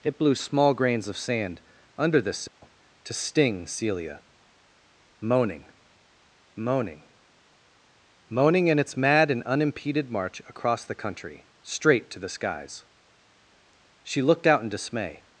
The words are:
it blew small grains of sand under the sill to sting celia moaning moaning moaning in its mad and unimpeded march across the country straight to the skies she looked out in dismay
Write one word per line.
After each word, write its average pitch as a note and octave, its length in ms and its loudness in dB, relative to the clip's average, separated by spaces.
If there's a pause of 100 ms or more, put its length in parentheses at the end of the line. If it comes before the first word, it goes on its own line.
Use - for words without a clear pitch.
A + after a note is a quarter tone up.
it D3 140 -4
blew D3 180 4
small C#3+ 380 2
grains A#2+ 340 0
of G#2 100 -8
sand G#2 440 -4 (360)
under D3+ 240 4
the F#2+ 120 -4
sill - 360 -14 (340)
to - 100 -12
sting G#2+ 540 0
celia F2 540 -6 (1000)
moaning A2 480 0 (880)
moaning A2 480 -4 (1200)
moaning D#3+ 400 2
in D3+ 120 4
its - 180 -4
mad D3 320 4
and A#2+ 160 -2
unimpeded C#3+ 640 -2
march G2 300 -4 (100)
across - 360 -2
the G#2 100 -8
country F2+ 500 -10 (160)
straight - 480 2
to - 100 -14
the F#2 100 -8
skies D#2 540 -8 (1200)
she - 180 -2
looked D#3 260 4
out C#3+ 160 6
in A2+ 60 -4
dismay G2+ 520 -8 (180)